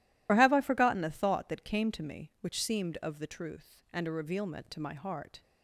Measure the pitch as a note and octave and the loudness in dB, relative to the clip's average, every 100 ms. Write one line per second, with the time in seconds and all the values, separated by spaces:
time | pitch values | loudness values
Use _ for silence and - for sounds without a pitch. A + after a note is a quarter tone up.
0 | _ _ - G#3 C4 C#4 C4+ B3 B3 F#3 | _ _ 2 6 8 6 4 4 4 4
1 | D#3+ - G3+ F3+ - D#3+ - G#3+ A3 - | -4 0 0 0 -2 -8 -4 -2 0 -2
2 | D3+ E2+ D3+ _ F3 - - G#3+ F3 D3+ | -8 -10 -14 _ -6 -4 -2 -2 -2 -4
3 | D#3+ D3 D3+ - E3 D3+ - - _ - | -8 -6 -10 -8 -10 -10 -16 -20 _ -6
4 | E3 D#3+ D#3 F#3+ G3+ D3 - - D3+ C#3+ | -4 -4 -4 -4 -4 -8 -10 -8 -8 -6
5 | F#3+ D#3 - - _ _ | -8 -8 -10 -20 _ _